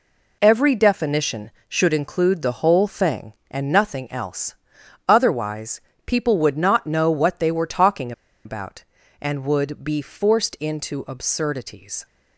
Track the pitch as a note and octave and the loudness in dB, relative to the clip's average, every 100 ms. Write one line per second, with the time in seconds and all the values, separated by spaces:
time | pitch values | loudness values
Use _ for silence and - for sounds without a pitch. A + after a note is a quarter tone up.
0 | _ _ _ _ G#3 A3+ C#4+ A3+ G#3 F#3+ | _ _ _ _ 4 6 2 4 4 4
1 | D3 D3 - A2+ G#2+ _ _ - F3 D3+ | 0 0 -2 -8 -12 _ _ 0 0 0
2 | C#3+ - F3+ F#3 B2+ B2 D#3+ F3 G3+ - | -4 0 0 2 -2 0 2 4 2 0
3 | F3+ A2+ A2+ _ _ C#3 C#3 F3+ G#3+ C3+ | -2 -2 -10 _ _ -6 0 0 0 -8
4 | C3 B2+ F#2+ - - - _ _ - _ | -8 -8 -8 -8 -12 -12 _ _ -20 _
5 | - A3 A#3+ B2+ G#2 G#2+ A2+ - _ _ | 2 4 4 0 -4 -6 -8 -12 _ _
6 | - A#3+ A#3+ G3 D3+ C#3 F3+ A3+ D#3+ D#3 | -4 -2 0 2 2 2 0 0 0 0
7 | D#3+ D3+ E3 - D#3+ E3 E3 - F#3+ - | 0 2 0 0 -2 -2 -4 2 2 2
8 | B2 A#2+ _ _ G#2 A2 F#2+ - _ _ | -10 -10 _ _ -12 -10 -10 -14 _ _
9 | _ _ C#3+ C#3+ C3+ D3 C#3+ C3 C#3 D3+ | _ _ -6 -4 0 0 0 -4 -4 -4
10 | - - G#3 A3 - - D#3 D#3 - C#3 | -6 -2 2 2 0 -6 -6 -4 -6 -8
11 | - B2+ - - D3+ C3+ - F#2+ G2 - | -8 -6 -4 -2 -2 -4 -10 -18 -12 -12
12 | - _ _ | -12 _ _